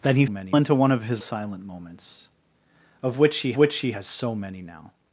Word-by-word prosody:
Then 135 -2 +3
he 140 +1 +6
many 95 -2 -9
into 145 +1 +4
one 135 0 +4
of 120 -4 0
his 115 -3 -5
silent 105 -3 -8
moments, 85 -2 -14 0.7
of 130 +1 -3
which 150 0 +4
he 130 -4 -2
which 150 0 +4
he 130 -4 -2
has 100 -4 -10
so 115 +2 -4
many 95 -3 -10
now. 85 -3 -19
115 Hz, 210 wpm, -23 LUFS, 95-135 Hz, 0.7 s, he